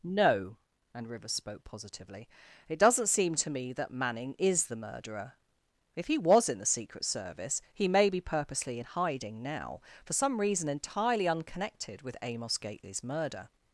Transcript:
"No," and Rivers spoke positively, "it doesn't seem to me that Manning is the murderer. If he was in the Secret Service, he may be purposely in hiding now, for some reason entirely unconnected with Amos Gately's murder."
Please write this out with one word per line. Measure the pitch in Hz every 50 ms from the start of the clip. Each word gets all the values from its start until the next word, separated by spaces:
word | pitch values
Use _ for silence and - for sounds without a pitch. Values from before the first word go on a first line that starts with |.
| -
"No," | 175 190 202 202 160 117 98 95 92 113 _ _ _ _ _ _ _ -
and | 123 117
Rivers | 113 117 110 - 110 -
spoke | - _ 107 104 - _
positively, | - - 104 - 101 - - 92 - 98 101 117 _ - - - - - - -
"it | - 160 156
doesn't | 196 233 240 247 233
seem | 202 - 214 190 170 160
to | 143 - 156
me | 143 131 127 127 127
that | - 139 -
Manning | - 127 131 123 117 113 123 135 - -
is | 185 190 185 165 -
the | - 120
murderer. | 113 110 107 - 120 - 110 107 104 98 127 - _ _ _ _ _ _ _ _ _ _ _ _
If | 165 175
he | - 311
was | 302 180 160 196 233 226 -
in | 123
the | 95 104
Secret | - - 120 107 - - - -
Service, | - - 120 95 90 - - 90 131 - - - _ _
he | - 202
may | 185 185 202 208 202
be | 185 180
purposely | - - 165 151 143 - 135 - - 139 123
in | 117 117
hiding | - - 175 180 170 139 131 117 104 110 110
now, | 120 139 156 117 69 60 67 - - - - - -
for | - -
some | - 277 277 254 220
reason | 208 208 202 165 160 147
entirely | 143 147 - - - 202 214 240 240 214 190
unconnected | 175 160 165 160 - - 180 196 220 _ _ - - 104 -
with | 143 127 117 -
Amos | - 123 117 117 117 117 -
Gately's | - - 104 107 - - 98 95 - -
murder." | 123 139 160 160 135 113 95 95 - _ _ _ _